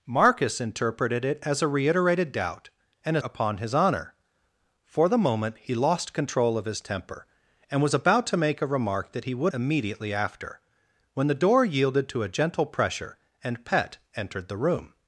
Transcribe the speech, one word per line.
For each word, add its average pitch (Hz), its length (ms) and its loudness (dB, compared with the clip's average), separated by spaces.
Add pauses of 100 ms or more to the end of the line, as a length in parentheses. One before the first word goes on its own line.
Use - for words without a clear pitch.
Marcus 147 540 2
interpreted 117 640 -2
it 143 200 -2
as 143 180 -2
a 160 60 2
reiterated 165 640 2
doubt 90 380 -6 (360)
and 160 100 0
a 147 60 2
upon 107 400 -2
his 113 160 -4
honor. 151 400 0 (720)
For 160 220 2
the 233 100 2
moment 113 420 0
he - 140 -6
lost 147 400 0
control 120 440 0
of 107 80 -4
his 107 140 -6
temper, - 460 -8 (460)
and 143 100 2
was 147 120 2
about 208 340 2
to 185 100 -2
make 151 240 0
a 151 40 0
remark 110 460 -2
that 95 140 -8
he 127 100 -4
would 160 180 -2
immediately 117 600 -2
after, - 480 -4 (540)
when 135 120 2
the 147 80 2
door 220 300 4
yielded 139 440 2
to 117 140 -4
a 101 60 -4
gentle 156 380 0
pressure, - 500 -2 (260)
and 120 220 -6
Pet - 320 -2 (180)
entered 95 340 -8
the 101 80 -6
room. 123 360 -4 (140)